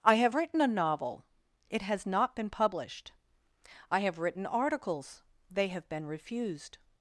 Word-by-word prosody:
I 225 0 +10
have 240 +3 +5
written 320 +1 +2
a 285 - +7
novel, 155 - 0 0.4
it 225 -2 -2
has 205 +1 -2
not 200 +8 +2
been 220 -2 -3
published. 215 +1 -1 0.8
I 180 - +5
have 190 -4 0
written 175 +3 -2
articles 235 - -1 0.3
they 195 +1 +1
have 180 -3 -8
been 155 -1 -5
refused. 155 +3 -6
200 Hz, 155 wpm, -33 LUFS, 170-235 Hz, 0.8 s, I